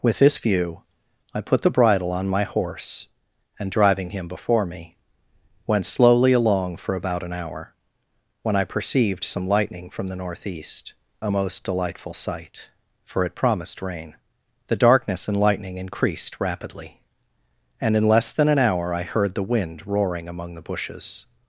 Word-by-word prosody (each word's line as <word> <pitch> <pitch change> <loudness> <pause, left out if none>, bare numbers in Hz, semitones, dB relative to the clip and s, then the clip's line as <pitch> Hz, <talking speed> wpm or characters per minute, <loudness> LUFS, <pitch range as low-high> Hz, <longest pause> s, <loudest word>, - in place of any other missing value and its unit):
"With 115 -3 +2
this 140 +1 +8
view, 90 -6 -1 0.5
I - - -4
put - - +1
the - - +4
bridle 100 -7 +3
on 90 +2 -3
my 95 +1 +1
horse, - - 0 0.5
and 100 - -4
driving 95 -2 +3
him 95 -3 -7
before 105 +5 0
me, 85 -1 -12 0.7
went 105 -3 +1
slowly 120 +1 +6
along 100 -8 +1
for 95 - -4
about 90 -1 -3
an 90 -1 -8
hour, 85 -3 -8 0.7
when 110 -3 -1
I 100 - +3
perceived 105 -2 +1
some 95 -1 +1
lightning 95 -3 -1
from 95 - -6
the 95 - -7
northeast; 90 -2 -6 0.3
a 105 - -3
most 95 -2 -1
delightful 90 -2 -4
sight; - - -4 0.3
for - - -2
it - - -8
promised - - 0
rain. 85 -5 -8 0.5
The - - 0
darkness 120 -5 +4
and 105 - -1
lightning 100 -2 +1
increased 95 0 -3
rapidly; - - -7 0.8
and 110 -1 +2
in 110 0 +3
less 110 +1 +6
than 150 -1 +2
an 150 -2 +4
hour 90 -8 +1
I 85 0 -2
heard 100 +2 -1
the 100 +2 -4
wind 90 -8 -2
roaring 95 -4 -2
among 85 0 -9
the 85 - -15
bushes. - - -3
95 Hz, 160 wpm, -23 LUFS, 90-105 Hz, 0.8 s, this